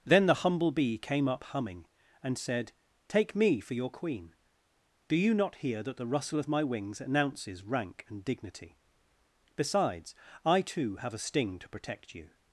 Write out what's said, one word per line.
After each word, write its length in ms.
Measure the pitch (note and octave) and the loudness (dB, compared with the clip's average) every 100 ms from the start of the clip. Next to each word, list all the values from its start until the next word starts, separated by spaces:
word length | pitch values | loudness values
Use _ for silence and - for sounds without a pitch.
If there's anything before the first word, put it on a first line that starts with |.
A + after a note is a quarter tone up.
Then 220 | C3 F3+ | 6 6
the 100 | F#3 | 8
humble 360 | D#3 F3+ F3 E3+ | 4 2 2 2
bee 260 | D3 C3 A2 | 2 0 0
came 300 | - C#3+ C3+ | -2 0 2
up 160 | B2+ | 0
humming, 420 | - C#3+ A2 F2+ D#2+ _ _ _ | -4 -6 -4 -8 -16 _ _ _
and 140 | C3+ B2 | -6 -4
said: 340 | - A#2+ A2+ _ _ _ _ | -2 -2 -4 _ _ _ _
'Take 280 | G#3 G#3+ | 2 2
me 240 | G3 A3 B2 | 4 4 4
for 140 | - | 0
your 160 | A#2+ B2+ | -4 -4
queen! 460 | - F3 A2+ E2+ _ _ _ _ _ _ _ _ | -6 -6 -6 -10 _ _ _ _ _ _ _ _
Do 80 | |
you 180 | D#3+ G#3 | 2 4
not 220 | G#3+ G3 | 4 2
hear 280 | - C#3 G#2+ | 0 -4 -2
that 140 | A2 B2+ | -6 -6
the 100 | A#2+ | -2
rustle 320 | C#3+ - D3+ | -2 0 -4
of 80 | C#3 | 0
my 160 | D3+ | 0
wings 380 | D3 A#2 G2+ G#2+ | 0 -2 -4 -8
announces 640 | - C#3+ C#3+ - - F2+ | 0 2 2 -2 -12 -12
rank 440 | G2 B2+ F#2+ - - | -4 -2 -2 -12 -14
and 160 | G#2 | -8
dignity? 540 | F#2+ B2 F#2+ - E2 _ _ _ _ _ _ _ _ - | -4 -4 -8 -14 -18 _ _ _ _ _ _ _ _ -4
Besides, 580 | C#3+ G3+ D#3 F2 E2 - - - | 0 2 0 -2 -12 -20 -20 -4
I 160 | D#3+ F#3 | 2 2
too 360 | F3+ - A#2+ F#2+ | 2 -4 -4 -4
have 180 | B2 | -8
a 40 | G#2+ | -8
sting 400 | - D3+ A2 F#2 | -2 0 0 -6
to 100 | - | -12
protect 460 | - - G#2 - | -14 -10 -12 -12
you. 160 | F2 D2+ _ _ | -18 -18 _ _